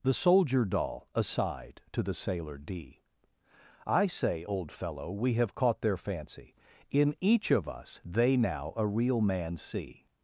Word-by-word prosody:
The 130 0 +3
Soldier 175 - +5
Doll 95 - -2
(aside - - -2
to - - -1
the - - -3
Sailor 80 -5 -4
D). 80 +4 -10 0.8
I 200 +2 +4
say, 85 - -2
old 95 -4 -4
fellow, - - -6
we 115 +5 0
have 120 -3 +1
caught 125 -4 +2
their 105 -4 +1
fancy 90 -5 -8 0.4
In 145 +1 +4
each 215 +3 +4
of 85 -9 +3
us - - -11
they 120 +9 +3
now 115 -6 0
a 110 -2 +1
real 115 +3 +1
man 90 -5 0
see! 80 - -7
110 Hz, 160 wpm, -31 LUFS, 90-130 Hz, 0.8 s, Soldier